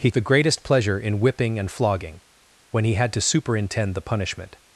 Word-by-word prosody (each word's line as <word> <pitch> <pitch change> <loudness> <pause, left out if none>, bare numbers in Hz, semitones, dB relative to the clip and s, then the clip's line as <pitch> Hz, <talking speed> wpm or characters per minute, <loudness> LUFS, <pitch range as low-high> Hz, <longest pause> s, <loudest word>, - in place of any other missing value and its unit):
He 125 - +4
the 125 - +1
greatest 140 +8 +3
pleasure 105 -8 +2
in 105 0 -2
whipping 120 -1 +1
and 100 -1 -4
flogging, 95 -4 -3 0.5
when 110 -1 0
he 115 0 +2
had 115 +2 0
to 110 - -1
superintend 110 - 0
the 95 - -5
punishment. 105 -6 -5
110 Hz, 190 wpm, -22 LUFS, 100-125 Hz, 0.5 s, He